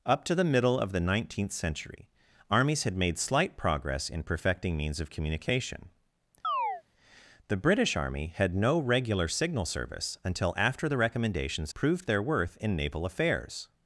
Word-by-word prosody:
Up - - +2
to 175 - +2
the 190 - +4
middle 125 -5 +4
of 95 0 -2
the 95 - +1
nineteenth 100 +2 -1
century 80 -3 -5 0.4
armies 140 +8 +4
had 95 - -2
made 85 -3 +1
slight 80 - +2
progress 65 +3 -1
in 80 -3 -7
perfecting 85 +3 -1
means 75 0 -3
of 80 -2 -7
communication. 80 +12 -3 1.6
The - - 0
British 245 -3 +4
army 70 +4 -3
had 95 -3 +2
no 110 - +3
regular 120 - +2
signal 155 - 0
service - - -4
until 90 -2 -1
after 150 +5 +2
the 140 - 0
recommendations 105 - -1
proved 175 +6 0
their 100 -2 +2
worth 90 -3 -1
in 110 -4 -1
naval 75 +3 -3
affairs. 95 - -1
95 Hz, 155 wpm, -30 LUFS, 80-125 Hz, 1.6 s, the